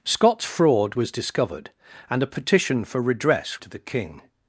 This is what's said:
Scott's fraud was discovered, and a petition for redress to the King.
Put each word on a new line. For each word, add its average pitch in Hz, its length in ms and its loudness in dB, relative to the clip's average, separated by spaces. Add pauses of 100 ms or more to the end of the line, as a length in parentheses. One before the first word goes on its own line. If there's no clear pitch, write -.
Scott's - 420 2
fraud 113 500 2
was 117 180 -2
discovered, 98 600 -4 (380)
and 127 140 0
a 135 40 0
petition 139 580 0
for 127 180 -4
redress 127 580 0
to - 80 -20
the 98 100 -16
King. 80 440 -8 (260)